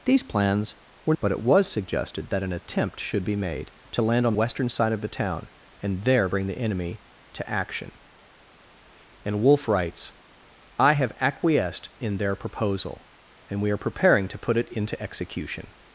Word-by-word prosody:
These 260 +1 +5
plans 100 0 +1 0.3
were 155 - +4
but 100 -2 +1
it - - -2
was 185 - +6
suggested 100 - -3
that 95 -1 0
an 95 - -3
attempt 85 - -3
should 100 - -2
be 105 +2 -1
made 95 -5 -4 0.2
to 120 - +1
land 120 +2 +3
on 115 - +3
western 120 +3 +1
side 115 -2 +2
of 110 - -2
the 105 - -3
town - - -4 0.3
and 100 -1 -3
there 125 -6 +4
bring 95 +1 -1
the 95 - -5
enemy 95 -7 -3 0.3
to - - -7
action, - - -3 1.3
and 105 0 -1
Wolfe 140 0 +6
writes: 90 -5 0 0.6
"I 150 - +8
have 130 -7 +1
acquiesced 150 +3 +1
in 105 -5 -2
their 100 0 0
Proposal, 100 -1 -4 0.4
and 100 +1 -2
we 105 - +2
are 105 - +1
preparing 95 - +4
to 105 - -10
put 115 +2 0
it 120 - 0
into 105 -2 -3
execution." - - -6
105 Hz, 175 wpm, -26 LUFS, 100-120 Hz, 1.3 s, I